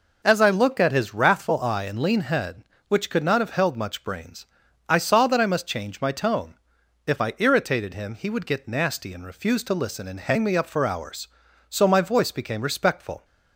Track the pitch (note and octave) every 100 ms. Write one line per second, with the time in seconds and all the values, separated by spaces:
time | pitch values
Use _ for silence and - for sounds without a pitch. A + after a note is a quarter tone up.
0 | _ _ G3 G#3+ G#3+ F#3+ B3+ C4 E3+ C3+
1 | G#2+ G#2 C#3 G3 - A3 B2 G#2 G2 G#2+
2 | D#3+ A3+ C3+ D#3 F2+ E2+ _ _ _ G3+
3 | - E3 D#3 A3+ A3 - F#3+ A#2 G#2 -
4 | - F2+ D#2+ - - _ _ _ - E3
5 | - G#3+ B3+ B3 A3 F3 - A2+ G#2 -
6 | C#3 C3+ G#3+ D3 F2 _ _ _ _ _
7 | - C#3+ A2+ - A#3+ C4 - B2+ G2+ F#2
8 | G2+ A2 G3+ A3+ - C#3 - B2+ E3 -
9 | G2 F2 F2+ - G3+ A#3+ - F#3 A2+ -
10 | F#2+ F#2+ - C#3 A3 F3 - D#3 B2 F2
11 | D2 - - _ _ _ _ - G3 F#3+
12 | F3+ A#3 F3 - - A2 C3+ - F#3 -
13 | - - _ _ _